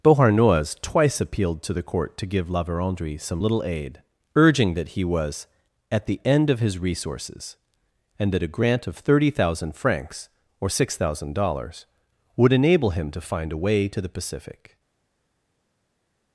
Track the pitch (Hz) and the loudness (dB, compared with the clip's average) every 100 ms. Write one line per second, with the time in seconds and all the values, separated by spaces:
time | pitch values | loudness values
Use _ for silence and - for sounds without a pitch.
0 | 156 147 120 104 117 82 76 - - 170 | 6 6 6 6 6 4 0 -8 -2 2
1 | 147 - 90 - 90 82 - 87 - 92 | 2 0 -6 -2 -2 -2 -4 -6 -4 -4
2 | 73 - 92 98 85 87 85 85 92 90 | -4 -8 -4 -4 -2 -4 -2 -2 -4 -4
3 | 80 76 - 85 107 113 90 80 69 - | -6 -8 -8 -2 0 0 -2 -6 -8 -14
4 | _ _ _ 110 160 139 101 85 80 - | _ _ _ 4 6 6 2 0 -4 -4
5 | 87 85 76 71 - _ _ _ _ 110 | -2 0 -2 -6 -16 _ _ _ _ -4
6 | - 98 127 143 151 120 113 90 90 85 | -4 -4 2 2 2 0 0 -2 -4 -4
7 | 80 64 - - - - _ _ _ _ | -6 -10 -12 -14 -18 -18 _ _ _ _
8 | _ _ 104 92 82 78 120 123 - 80 | _ _ -2 0 -2 -2 0 0 -4 -6
9 | - 143 147 - 87 82 80 - 135 82 | 2 4 4 2 -2 -2 -8 -4 -2 -2
10 | 69 - - _ _ _ 98 - 131 - | -6 -16 -20 _ _ _ -4 -2 -2 0
11 | 85 73 73 78 98 69 58 - _ _ | -4 -2 -6 -4 -2 -4 -8 -16 _ _
12 | _ _ _ - 120 131 147 180 117 82 | _ _ _ 2 4 6 4 4 2 -2
13 | 76 80 - 90 80 78 95 107 101 - | -6 -8 -6 -6 -4 -4 0 0 0 -4
14 | 90 92 - 67 - - - _ _ _ | -8 -8 -10 -10 -14 -20 -20 _ _ _
15 | _ _ _ _ _ _ _ _ _ _ | _ _ _ _ _ _ _ _ _ _
16 | _ _ _ | _ _ _